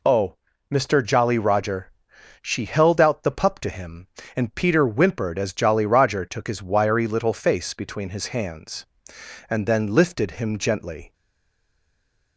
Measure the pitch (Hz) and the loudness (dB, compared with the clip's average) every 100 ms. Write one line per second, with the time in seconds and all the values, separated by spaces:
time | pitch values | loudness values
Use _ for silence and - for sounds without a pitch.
0 | 143 120 95 _ _ _ _ 139 - 147 | 4 2 0 _ _ _ _ -4 2 0
1 | 107 131 120 120 104 101 101 95 - _ | 4 2 4 2 2 0 0 -8 -8 _
2 | _ _ - - - - 104 - 165 165 | _ _ -20 -18 -8 -6 -2 4 4 6
3 | 156 143 143 - 196 - 101 95 87 85 | 4 4 -4 0 -2 0 -8 -8 -12 -14
4 | 90 - - - 120 - 180 160 135 107 | -18 -20 -10 -4 -4 0 0 2 2 2
5 | 190 - 92 85 98 - 110 110 104 120 | 0 2 -4 -2 -6 0 2 2 4 4
6 | 131 101 87 - - 101 95 104 107 113 | 4 0 -6 -8 -8 -8 0 2 2 2
7 | 113 113 113 107 180 98 - - 101 - | 0 0 -2 0 0 0 -4 -10 -10 -8
8 | 98 98 - 127 95 78 - - - _ | -8 -8 -6 -6 -6 -10 -14 -16 -18 _
9 | - - - - - 113 104 110 107 107 | -20 -20 -20 -20 -4 -2 0 0 2 2
10 | 175 - 104 - 113 107 - 101 85 80 | 2 0 -6 -4 -6 -4 -2 -4 -6 -12
11 | - _ _ _ _ _ _ _ _ _ | -16 _ _ _ _ _ _ _ _ _
12 | _ _ _ | _ _ _